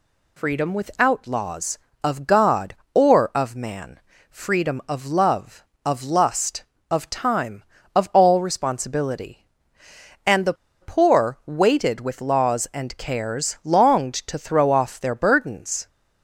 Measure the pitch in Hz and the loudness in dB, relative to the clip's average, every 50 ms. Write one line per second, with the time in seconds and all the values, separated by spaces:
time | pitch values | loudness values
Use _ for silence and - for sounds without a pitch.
0 | _ _ _ _ _ _ _ - - 151 143 139 151 170 190 202 196 - - - | _ _ _ _ _ _ _ -8 -6 -4 -4 -4 -4 -4 -4 -6 -8 -8 -2 0
1 | 247 269 254 - _ 120 127 117 104 90 82 82 - - - _ _ _ _ _ | 0 0 0 -2 _ -6 -6 -6 -4 -6 -8 -8 -8 -10 -10 _ _ _ _ _
2 | - 151 139 139 139 - 196 214 220 190 127 98 98 98 - _ _ _ _ 220 | -4 -4 -4 -6 0 4 4 6 6 4 2 0 -2 -8 -14 _ _ _ _ 4
3 | 277 285 254 160 117 - - 135 135 117 117 123 123 110 98 95 78 62 64 _ | 6 6 6 6 4 2 -2 -4 -4 -4 -6 -10 -10 -10 -10 -12 -14 -16 -18 _
4 | _ _ _ _ _ _ _ - - - 196 185 170 156 135 127 - - 147 131 | _ _ _ _ _ _ _ -14 -6 -2 -2 0 0 -2 -4 -6 -6 -8 -8 -8
5 | 131 139 151 180 196 185 131 98 - - - - _ _ _ _ _ 143 143 127 | -8 -4 0 2 2 2 2 -2 -6 -14 -20 -20 _ _ _ _ _ -4 -4 -4
6 | 131 135 160 180 175 123 - - - - - - _ _ _ _ _ _ 160 156 | -4 -2 2 2 2 2 0 -4 -6 -6 -8 -12 _ _ _ _ _ _ -4 -4
7 | - _ - - - 254 233 185 131 113 104 98 _ _ _ _ _ _ _ 190 | -4 _ -12 -4 -4 -2 -2 -2 -4 -6 -10 -16 _ _ _ _ _ _ _ -2
8 | 190 - - 202 185 180 180 180 180 185 - - - 131 127 123 - 135 131 151 | -2 4 4 6 6 6 4 2 0 -4 -6 -4 -4 -4 -4 -4 -8 -6 -4 -2
9 | 143 135 123 - 98 107 - _ _ _ _ _ _ _ _ _ - - - - | -2 -2 -4 -6 -10 -14 -16 _ _ _ _ _ _ _ _ _ -20 -20 -20 -20
10 | - - - _ _ 202 202 190 185 185 180 _ _ _ _ _ _ - - 330 | -20 -20 -20 _ _ 2 2 2 2 -2 -4 _ _ _ _ _ _ -4 2 2
11 | 339 349 262 147 113 117 135 _ _ - 151 151 180 226 285 294 - 143 113 107 | 4 6 6 4 4 0 -4 _ _ -12 -2 2 2 2 2 2 0 -2 -4 -2
12 | 120 127 127 - 127 135 139 135 131 123 120 120 - - - 139 131 123 - - | -6 -8 -8 -6 -4 0 0 2 2 2 0 -2 -4 -8 -8 -10 -10 -10 -12 -12
13 | - - 131 117 110 110 113 131 151 - - _ _ 156 165 185 233 277 277 196 | -8 -6 -6 -6 -6 -6 -6 -6 -6 -8 -10 _ _ 2 4 4 6 6 4 2
14 | 135 131 127 - _ - - 156 - - 160 156 143 139 139 135 127 - - - | 0 -4 -8 -10 _ -10 -12 -12 -8 0 2 2 4 4 4 2 0 -2 -6 -6
15 | - 131 120 117 - 190 254 294 - 147 107 - - - - - - _ _ _ | -6 -6 -4 0 2 2 2 2 0 -6 -14 -12 -10 -10 -10 -10 -10 _ _ _
16 | _ _ _ _ | _ _ _ _